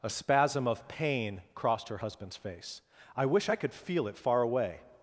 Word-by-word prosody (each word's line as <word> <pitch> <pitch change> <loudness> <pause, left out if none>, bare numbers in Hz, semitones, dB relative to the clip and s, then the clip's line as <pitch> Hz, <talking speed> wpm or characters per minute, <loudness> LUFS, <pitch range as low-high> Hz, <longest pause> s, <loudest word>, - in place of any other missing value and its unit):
A 110 - -3
spasm 140 +3 +3
of 115 - -1
pain 120 - -2
crossed 115 -1 0
her 105 -3 -7
husband's 100 -2 -9
face. - - -11 0.4
"I 135 - +2
wish 200 +10 +3
I 220 - +4
could - - -3
feel 180 - -2
it 105 - -8
far 120 -1 +3
away. 120 +2 0
125 Hz, 190 wpm, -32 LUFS, 110-145 Hz, 0.4 s, I